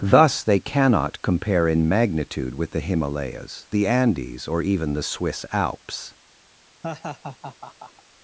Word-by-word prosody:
Thus 135 Hz, +9 st, +6 dB
they 100 Hz, -2 st, +4 dB
cannot 135 Hz, -3 st, +2 dB
compare 90 Hz, -1 st, +1 dB
in 80 Hz, 0 st, +3 dB
magnitude 80 Hz, -, 0 dB
with 85 Hz, -1 st, -5 dB
the 80 Hz, -, -2 dB
Himalayas, 75 Hz, -5 st, -5 dB
the 105 Hz, -1 st, +2 dB
Andes, 95 Hz, -, 0 dB
or 85 Hz, +1 st, -1 dB
even 85 Hz, -7 st, -1 dB
the 75 Hz, -, -3 dB
Swiss -, -, -3 dB
Alps. -, -, -4 dB
85 Hz, 115 wpm, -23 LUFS, 75-105 Hz, -, Thus